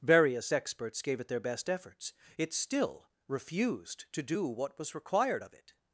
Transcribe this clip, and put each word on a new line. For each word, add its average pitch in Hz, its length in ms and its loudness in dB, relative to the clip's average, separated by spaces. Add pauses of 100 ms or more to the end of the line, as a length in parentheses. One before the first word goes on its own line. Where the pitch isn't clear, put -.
Various 139 500 6
experts - 520 -4
gave 131 180 -2
it 123 60 -10
their 123 120 -2
best 120 300 -4
efforts, - 440 -6 (220)
it 160 180 -2
still - 580 -2 (160)
refused 151 840 -2
to 151 100 -4
do 165 240 -2
what 123 320 -4
was 156 160 -8
required 190 480 2
of 95 120 -14
it. - 200 -20 (200)